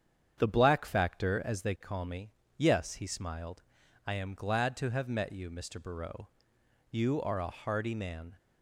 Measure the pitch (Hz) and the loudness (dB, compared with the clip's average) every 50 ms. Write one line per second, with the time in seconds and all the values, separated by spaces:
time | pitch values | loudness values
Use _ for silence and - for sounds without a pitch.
0 | _ _ _ _ _ _ _ - 123 110 95 117 120 139 151 - - - - 104 | _ _ _ _ _ _ _ 2 2 4 6 8 8 8 8 4 0 0 2 4
1 | 90 87 - - - 92 95 113 - - 113 92 - 107 98 - - - 101 92 | 4 2 0 0 0 2 2 0 0 -2 -4 -2 -2 -4 -4 -4 -6 -8 -6 -6
2 | 87 87 87 90 101 110 _ _ _ _ _ - 139 160 123 85 80 - - - | -4 -6 -6 -8 -10 -12 _ _ _ _ _ 2 4 4 4 4 2 -4 -8 -8
3 | 107 85 - - 95 85 80 82 85 85 90 - _ _ _ _ _ _ _ _ | -8 -8 -6 -6 -4 -6 -4 -4 -6 -8 -10 -12 _ _ _ _ _ _ _ _
4 | _ - 101 98 95 95 95 - 104 98 110 113 120 131 123 - 139 123 113 135 | _ -4 -4 -2 -4 -6 -6 -6 -2 0 2 2 2 0 0 -2 -2 -2 0 -2
5 | 131 120 120 110 98 - - 95 90 85 85 85 85 - - 87 85 90 87 82 | -2 0 0 0 0 -2 -4 -8 -8 -8 -8 -8 -10 -10 -12 -10 -10 -8 -6 -6
6 | 82 - - - 101 - _ _ _ _ _ _ _ _ _ _ _ _ - 113 | -6 -8 -8 -12 -14 -16 _ _ _ _ _ _ _ _ _ _ _ _ -2 2
7 | 113 123 139 156 - 104 104 95 87 85 - - - 117 107 107 107 117 113 110 | 2 2 2 2 0 0 0 0 -2 -4 -6 -8 -4 -2 -2 0 0 -2 -2 -2
8 | 98 90 82 82 82 85 95 - _ _ _ _ | -4 -6 -6 -8 -10 -12 -14 -18 _ _ _ _